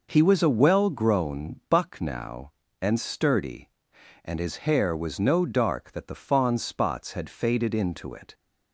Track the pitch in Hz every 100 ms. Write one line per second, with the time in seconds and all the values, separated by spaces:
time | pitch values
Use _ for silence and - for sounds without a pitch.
0 | _ 151 165 190 165 113 147 196 202 143
1 | 110 101 78 71 78 - _ 165 170 -
2 | 78 62 55 60 67 _ _ _ 98 113
3 | - - 151 120 69 58 - _ _ _
4 | - - - 82 85 - 156 147 95 80
5 | 82 71 107 175 170 117 107 64 - 85
6 | - - - 139 123 120 - - 101 62
7 | - - 80 - 117 120 113 110 90 82
8 | 69 57 - - _ _ _